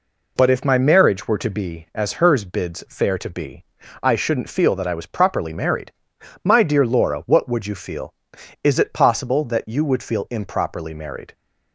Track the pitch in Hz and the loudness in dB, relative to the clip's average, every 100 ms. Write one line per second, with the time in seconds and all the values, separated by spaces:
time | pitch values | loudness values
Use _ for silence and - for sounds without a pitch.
0 | _ _ _ - 127 127 - 127 131 185 | _ _ _ 2 4 4 2 2 4 6
1 | 143 98 - 107 113 98 92 82 - 113 | 4 2 -2 -2 -2 -4 -6 -8 -10 -6
2 | 104 - 175 135 92 104 90 82 - - | -4 2 2 2 -2 -4 -4 -8 -16 -2
3 | 107 95 - 85 71 67 _ _ - - | 0 0 -4 -8 -8 -12 _ _ -20 -4
4 | 131 117 - 143 - - 160 95 90 85 | 0 0 0 -2 -2 0 2 2 -2 -4
5 | - - 190 127 80 82 156 127 - _ | -8 0 2 2 -4 -4 -4 -4 -6 _
6 | _ _ - - 185 226 160 147 120 123 | _ _ -20 -6 2 2 4 2 2 2
7 | 90 73 76 160 - 117 98 98 - 76 | 0 -2 2 2 2 -4 -4 -8 -8 -8
8 | 67 _ _ - - - 147 131 - - | -10 _ _ -20 -20 -2 0 2 0 4
9 | 131 117 120 135 139 117 - 123 151 127 | 2 2 -2 -2 0 -4 -2 -2 0 -2
10 | - 107 - 110 98 101 85 92 80 78 | 0 -4 -2 -6 -4 -4 -2 -4 -8 -8
11 | 76 64 - _ _ _ _ | -8 -10 -12 _ _ _ _